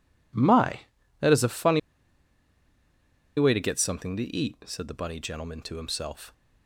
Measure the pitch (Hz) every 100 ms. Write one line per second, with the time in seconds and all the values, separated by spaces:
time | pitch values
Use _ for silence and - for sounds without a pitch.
0 | _ _ _ 107 143 240 - - _ _
1 | _ _ 147 147 123 - 165 156 _ _
2 | _ _ _ _ _ _ _ _ _ _
3 | _ _ _ - 143 107 95 78 - 87
4 | 92 95 - - 151 - - - - -
5 | 85 82 - 80 82 80 - 80 80 -
6 | 78 - - _ _ _